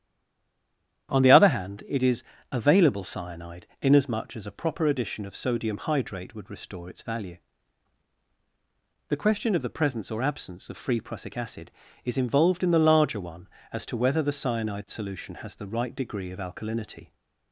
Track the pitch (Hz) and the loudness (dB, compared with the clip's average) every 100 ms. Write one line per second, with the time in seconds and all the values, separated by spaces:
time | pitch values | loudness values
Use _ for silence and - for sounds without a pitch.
0 | _ _ _ _ _ _ _ _ _ _ | _ _ _ _ _ _ _ _ _ _
1 | _ 135 131 147 190 117 92 101 - 135 | _ 4 10 10 8 2 -6 -12 -4 2
2 | 127 120 - - _ 123 120 185 160 101 | 2 0 -6 -20 _ 2 4 6 6 2
3 | 95 - 87 85 85 87 - _ 135 143 | -6 -8 -6 -8 -10 -12 -16 _ 6 6
4 | 135 110 - 113 101 - 165 - 156 135 | 4 -4 -4 -10 -10 -6 -6 0 0 0
5 | 113 - 98 - 131 120 110 104 - 147 | -4 -6 -8 -4 -2 -2 -2 -4 -2 -2
6 | 123 95 92 110 98 101 - 92 87 - | -2 -8 -10 -12 -12 -14 -10 -10 -10 -12
7 | - 113 95 85 _ _ _ _ _ _ | -8 -6 -8 -12 _ _ _ _ _ _
8 | _ _ _ _ _ _ _ _ _ _ | _ _ _ _ _ _ _ _ _ _
9 | _ 143 208 208 226 180 123 - 151 120 | _ 0 0 0 0 0 -2 0 -2 0
10 | - 110 135 143 - 87 - - - 117 | -6 -2 -2 -4 -12 -12 -12 -8 -2 -2
11 | - 107 98 120 117 - 85 _ - _ | -2 -10 -8 -8 -8 -10 -14 _ -20 _
12 | - 127 123 139 170 180 180 165 156 156 | -4 -2 2 4 4 2 2 4 6 6
13 | 147 107 90 85 92 - - 113 - 113 | 4 0 -8 -12 -18 -20 -10 -8 -6 0
14 | 127 147 143 - 131 117 110 101 - - | 2 2 -2 -2 -2 -2 -2 -4 -8 -8
15 | 101 95 - 90 107 - 101 113 123 135 | -6 -6 -10 -10 -12 -10 -6 -4 -4 -4
16 | 120 104 92 92 92 - 110 113 104 - | -6 -4 -6 -6 -8 -6 -4 -4 -6 -12
17 | 78 _ _ _ _ | -16 _ _ _ _